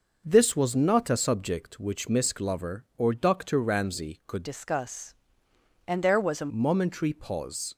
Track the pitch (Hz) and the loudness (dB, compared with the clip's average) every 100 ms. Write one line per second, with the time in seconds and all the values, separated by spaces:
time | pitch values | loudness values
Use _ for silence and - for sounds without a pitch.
0 | _ _ 160 208 233 151 131 123 156 233 | _ _ 6 6 6 2 2 2 4 2
1 | 233 120 - 110 95 85 - - 98 98 | 2 0 0 -2 -2 -6 -6 -8 -6 -6
2 | - 117 123 - 98 92 87 98 _ - | 0 0 0 -2 -4 -2 -6 -10 _ -2
3 | 117 117 180 180 - 143 113 101 98 87 | 0 2 0 0 0 0 2 0 0 -4
4 | 78 78 - 95 87 135 - 151 123 - | -10 -12 -10 -8 -8 -12 -4 -4 -4 -14
5 | - _ _ _ _ _ _ _ - 180 | -18 _ _ _ _ _ _ _ -6 0
6 | 185 208 185 151 147 110 131 190 180 - | 4 4 2 -2 -4 0 2 2 0 0
7 | 156 151 - 90 67 - - | -4 -4 -6 -6 -6 -10 -10